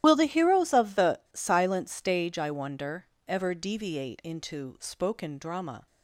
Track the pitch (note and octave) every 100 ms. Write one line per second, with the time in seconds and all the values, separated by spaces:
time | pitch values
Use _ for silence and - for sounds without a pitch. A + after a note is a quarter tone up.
0 | D#4 D4+ D#4 D#4+ E4+ F#4+ E4+ B3+ G#3+ G3
1 | F3 - _ - - F3+ F#3 F#3 - -
2 | - F3+ F3 E3+ D3+ C#3+ C#3 C3+ C#3+ E3+
3 | _ _ - F#3+ F#3 F3 F#3 G#3+ G#3 D3+
4 | C3 - E3 E3 - D3+ C3+ - - -
5 | F3+ A3+ E3 C#3 D#3+ F3+ E3 A2 _ _